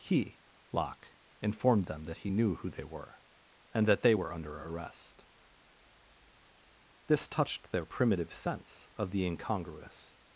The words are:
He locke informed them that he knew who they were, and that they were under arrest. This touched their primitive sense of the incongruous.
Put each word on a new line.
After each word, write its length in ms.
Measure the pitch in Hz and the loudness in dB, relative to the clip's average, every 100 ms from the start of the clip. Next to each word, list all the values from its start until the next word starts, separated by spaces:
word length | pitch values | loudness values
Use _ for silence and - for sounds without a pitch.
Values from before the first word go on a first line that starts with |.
He 380 | - 180 - - - - - | 2 2 2 -8 -20 -20 -4
locke 420 | 85 78 - - - - - | -2 -2 -8 -20 -20 -20 -4
informed 440 | 110 107 127 110 | -4 2 4 4
them 220 | 90 76 78 | 2 -6 -8
that 180 | 80 | -6
he 80 | 101 | -2
knew 240 | 98 113 | 2 2
who 160 | 85 92 | 0 -4
they 140 | - | -8
were, 360 | 71 78 - - - - _ _ _ | -10 -10 -12 -18 -20 -20 _ _ _
and 140 | 113 107 | 2 4
that 140 | 101 | 6
they 120 | 120 | 6
were 180 | 107 82 | 4 0
under 320 | 82 76 76 | -6 -8 -10
arrest. 640 | 78 82 82 - - - - - - - - - - - - - - - - - - - - - - | -6 -6 -8 -12 -20 -20 -20 -20 -20 -20 -20 -20 -20 -20 -20 -20 -20 -20 -20 -20 -20 -20 -20 -20 0
This 200 | 151 - | 0 2
touched 440 | - 143 - - | -2 -2 -4 -6
their 160 | 92 - | -6 -6
primitive 440 | - 123 90 82 | 2 4 4 0
sense 580 | - 175 107 - - - - | -4 -4 -6 -10 -16 -16 -6
of 100 | 98 | -2
the 160 | 98 | 0
incongruous. 920 | 92 82 - 101 78 78 - - - - - | 0 -2 -4 -4 -4 -12 -16 -20 -20 -20 -20